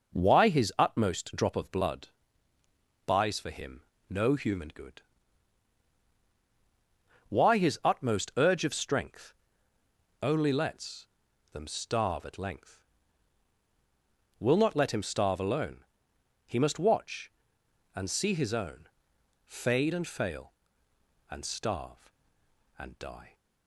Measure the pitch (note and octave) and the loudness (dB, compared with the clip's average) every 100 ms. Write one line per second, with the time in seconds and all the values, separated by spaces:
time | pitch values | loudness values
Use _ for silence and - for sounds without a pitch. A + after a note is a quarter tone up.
0 | _ F2+ F#2 D3 A3 D3+ G#2 - D3+ - | _ 0 6 6 6 4 0 2 0 2
1 | G#2 E2 - - A2 F#2+ E2 F#2+ F2+ C#2 | 0 -2 -8 -2 0 0 -4 -2 -2 -4
2 | - _ _ _ _ _ _ _ _ _ | -14 _ _ _ _ _ _ _ _ _
3 | - G2 G#2+ F#2+ E2 D2+ C2+ C2 _ _ | 0 2 2 -2 -10 -10 -14 -14 _ _
4 | _ F#2 A#2 C#3+ A2 F#2+ D#2 - C2+ - | _ 0 2 2 0 -2 -6 -12 -16 -18
5 | _ _ _ _ _ _ _ _ _ _ | _ _ _ _ _ _ _ _ _ _
6 | _ _ _ _ _ _ _ _ _ _ | _ _ _ _ _ _ _ _ _ _
7 | _ _ _ G#2 F3+ A3+ E3+ - E3 G3 | _ _ _ 4 4 6 4 2 0 0
8 | B2+ G#2 - - D#3+ F3+ D#3+ - - C#3 | 0 0 0 2 2 2 -2 -4 -2 -2
9 | C3 - - _ _ _ _ _ _ _ | -2 -14 -20 _ _ _ _ _ _ _
10 | _ _ B2+ D#3 D3+ C3+ D#3 - - - | _ _ -2 0 2 0 -2 -6 -14 -14
11 | - _ _ _ _ D2+ D#2 - - A#2 | -20 _ _ _ _ -12 -10 -10 -2 0
12 | G#2 D#2 D#2 - F#2+ - - - _ _ | 0 -2 -8 -8 -8 -8 -16 -20 _ _
13 | _ _ _ _ _ _ _ _ _ _ | _ _ _ _ _ _ _ _ _ _
14 | _ _ _ _ G#2 F3+ A3 D3 C#3 A2+ | _ _ _ _ 2 4 4 2 0 0
15 | - - G2 F#2 F#2+ C#3 F#2 B1+ _ _ | -2 0 0 0 -2 -2 -6 -10 _ _
16 | _ _ _ _ _ A#2+ D3 - G3 G#3+ | _ _ _ _ _ 0 0 2 2 2
17 | - - - _ _ _ _ _ _ G2 | -2 -14 -14 _ _ _ _ _ _ -8
18 | F#2+ - G3+ E3 A#2+ A2+ F2 C2 - _ | -4 -2 0 0 0 -2 -4 -10 -20 _
19 | _ _ _ _ _ - B2+ B2 D3+ F3 | _ _ _ _ _ -4 0 2 0 -2
20 | E3 - G#2 C#2 C2+ _ _ _ _ _ | -6 -4 -4 -4 -14 _ _ _ _ _
21 | _ _ _ C#2+ - - A2+ F2+ C2 - | _ _ _ -12 -10 -6 -4 -4 -8 -18
22 | - _ _ _ _ _ _ - C2 B1 | -20 _ _ _ _ _ _ -14 -14 -12
23 | C#2 B1 C2 _ _ _ | -12 -12 -20 _ _ _